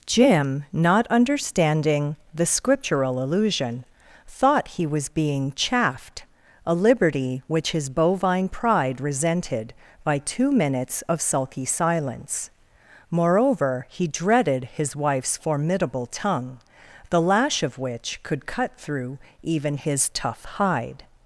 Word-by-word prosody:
Jim, 145 - +4
not 175 +8 +4
understanding 155 - +2 0.2
the 170 +2 0
scriptural 155 - +1
allusion, 140 - -1 0.4
thought 270 +1 +3
he 175 - -4
was 150 -2 -2
being 145 -3 -1
chaffed, 240 - -1 0.4
a 165 - +1
liberty 165 - +2
which 160 -2 0
his 155 -5 -3
bovine 185 +5 +1
pride 185 - +1
resented 145 -4 -2 0.3
by 150 -2 +1
two 245 - -1
minutes 135 - 0
of 165 -1 -1
sulky 135 -1 -1
silence. 165 -2 -1 0.6
Moreover, 170 - +2
he 180 -1 -3
dreaded 165 - +1
his 150 -5 -4
wife's 145 -3 0
formidable 155 -4 -2
tongue, 125 - -4 0.5
the 170 -1 +3
lash 205 - +3
of 135 -6 -3
which 120 -3 -6
could 155 -5 -5
cut 250 0 -4
through 135 -2 -7 0.2
even 150 -3 -2
his 140 -1 +1
tough - - -5
hide. 65 +1 -2
155 Hz, 120 wpm, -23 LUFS, 135-185 Hz, 0.6 s, Jim